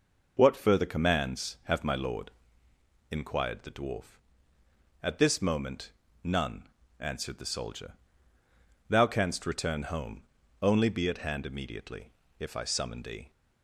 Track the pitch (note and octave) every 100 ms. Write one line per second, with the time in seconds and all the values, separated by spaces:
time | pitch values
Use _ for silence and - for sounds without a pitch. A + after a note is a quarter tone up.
0 | _ _ _ - C3+ - G#2+ F#2+ F2+ -
1 | E2+ E2 C2 B1+ - - - E2+ D2 C2
2 | C2 A1 G1+ _ _ _ _ _ _ _
3 | _ D2+ C#2 D2 B1+ A1+ - - C#2 A1+
4 | - - _ _ _ _ _ _ _ _
5 | F2 E2 D3+ - F#2 D#2 C2+ C2+ - _
6 | _ _ E2+ F#2 C#2 A1 - _ _ _
7 | C#2 C2 - B1+ - - A1+ - G1+ -
8 | _ _ _ _ _ _ _ _ _ G#2+
9 | A#2+ A2+ F#2 - - - E2+ D#2 D2 E2
10 | A#1+ G#1+ _ _ _ _ G2 G#2+ A2+ F#2+
11 | F2 E2+ D#2+ C#2+ D2 C2+ C2 G#1+ - A#1+
12 | - _ _ _ D2+ - B1 - C2 A#1
13 | A#1+ A1+ - _ _ _